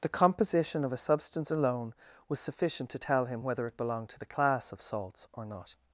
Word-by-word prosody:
The -, -, -1 dB
composition 180 Hz, -4 st, +3 dB
of 135 Hz, -, -2 dB
a 130 Hz, -, -3 dB
substance 150 Hz, +2 st, +1 dB
alone 125 Hz, -7 st, 0 dB, 0.3 s
was 145 Hz, -, -1 dB
sufficient 155 Hz, -4 st, +1 dB
to -, -, -3 dB
tell 130 Hz, -3 st, +2 dB
him 120 Hz, 0 st, -7 dB
whether 125 Hz, -2 st, -2 dB
it 115 Hz, 0 st, -12 dB
belonged 115 Hz, -2 st, -4 dB
to -, -, -12 dB
the -, -, -11 dB
class 135 Hz, -7 st, +1 dB
of 100 Hz, -, -13 dB
salts 100 Hz, -4 st, -6 dB
or 115 Hz, -2 st, -11 dB
not. 105 Hz, -4 st, -13 dB
130 Hz, 210 wpm, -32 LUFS, 115-150 Hz, 0.3 s, composition